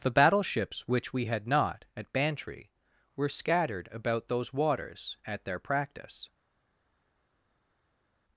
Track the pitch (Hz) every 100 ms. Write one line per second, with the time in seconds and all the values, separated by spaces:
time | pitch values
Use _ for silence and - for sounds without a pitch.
0 | 131 120 147 202 - 117 98 - - 123
1 | - 131 113 113 107 143 101 78 - -
2 | 104 131 147 151 - 69 - _ _ _
3 | _ - 143 - - 175 156 98 82 113
4 | 120 117 - 123 123 131 156 127 71 -
5 | - - - 104 - 90 - 139 139 -
6 | - - - _ _ _ _ _ _ _
7 | _ _ _ _ _ _ _ _ _ _
8 | _ _ _